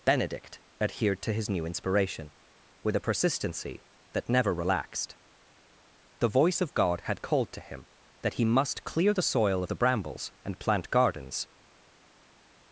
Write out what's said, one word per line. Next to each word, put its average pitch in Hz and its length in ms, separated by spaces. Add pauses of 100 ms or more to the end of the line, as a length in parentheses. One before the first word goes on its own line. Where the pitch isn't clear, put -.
Benedict 104 540 (200)
adhered 101 420
to 113 120
his 107 160
new 90 160
inspiration 92 680 (520)
with 107 120
a 104 60
persistency - 840 (300)
that - 160
never 117 240
relaxed 85 640 (1000)
the 117 100
voice 143 300
of 165 140
God 90 280
had - 200
called 131 320
to - 80
him - 260 (360)
that 104 120
he 113 100
must 127 380
clear 190 300
the 190 80
soil 98 420
of 90 80
the 90 80
brambles 110 560 (100)
and 101 160
plant 104 320
gardens. 82 560 (1300)